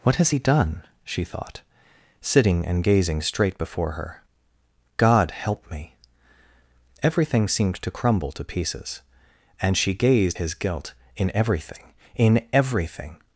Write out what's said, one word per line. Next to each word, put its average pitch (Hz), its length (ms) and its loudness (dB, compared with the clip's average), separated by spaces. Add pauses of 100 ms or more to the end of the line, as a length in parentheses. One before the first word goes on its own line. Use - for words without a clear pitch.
"What 127 120 2
has 170 160 2
he 143 100 0
done?" 101 460 0 (200)
she - 200 -6
thought, - 380 -12 (580)
sitting 92 440 4
and 87 200 -2
gazing 87 380 2
straight - 360 -2
before 80 340 -4
her. 80 300 -12 (720)
"God 113 340 4
help - 400 -6
me!" 76 260 -10 (1040)
Everything 147 460 2
seemed 95 340 0
to - 80 -4
crumble 92 420 0
to - 120 -10
pieces, - 560 -8 (600)
and 92 160 2
she 95 180 0
gazed 110 440 2
his 82 220 -6
guilt 87 380 -6 (240)
in 92 180 0
everything, 104 500 -2 (300)
in 113 380 4
everything! 104 720 -2 (140)